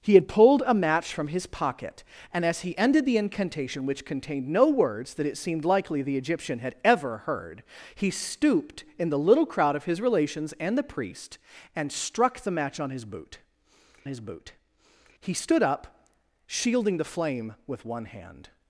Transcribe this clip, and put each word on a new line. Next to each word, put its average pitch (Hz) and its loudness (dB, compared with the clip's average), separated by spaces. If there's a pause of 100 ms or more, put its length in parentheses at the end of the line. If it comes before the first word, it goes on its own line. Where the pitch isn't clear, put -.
He 208 6
had 185 10
pulled 240 8
a 247 4
match 170 2
from 151 -4
his 170 -6
pocket, - -6 (300)
and 175 -2
as 170 0
he 180 -6
ended 262 4
the 247 2
incantation 165 -4
which 135 -4
contained 139 -6
no 196 6
words 147 0
that 147 -2
it 143 -4
seemed 165 -6
likely 175 0
the 135 -2
Egyptian 135 -4
had 123 -8 (100)
ever 156 2
heard 90 -8 (320)
he 196 -2
stooped - 0 (140)
in 170 -2
the 143 0
little 226 6
crowd 147 0
of 147 -6
his 175 -2
relations 156 -2
and 185 -2
the 277 0
priest - -10 (380)
and 147 -4
struck - -2
the 202 -6
match 151 -4
on 143 -4
his 131 -10
boot 98 -14 (680)
his 131 -10
boot. 101 -14 (680)
He - -6
stood 320 2
up, - -2 (420)
shielding 226 0
the 156 -2
flame 123 -4 (120)
with 131 -8
one 117 -8
hand. 90 -18 (200)